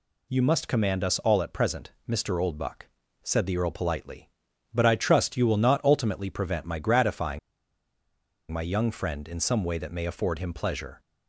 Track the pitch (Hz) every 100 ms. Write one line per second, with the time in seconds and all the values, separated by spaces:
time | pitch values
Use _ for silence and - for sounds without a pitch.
0 | _ _ _ 127 127 156 - 117 101 95
1 | 92 - 113 104 82 - 110 78 - _
2 | - 117 - 90 90 76 71 - - _
3 | _ _ - 120 92 90 87 73 87 78
4 | 67 67 - _ _ _ _ 113 117 113
5 | - 151 - 123 120 107 120 139 139 147
6 | 113 85 98 - 87 85 78 82 82 120
7 | 113 - 80 73 _ _ _ _ _ _
8 | _ _ _ _ - 82 85 101 117 -
9 | 90 73 78 85 - 120 85 85 80 87
10 | 85 - 95 82 87 - 101 78 67 -
11 | _ _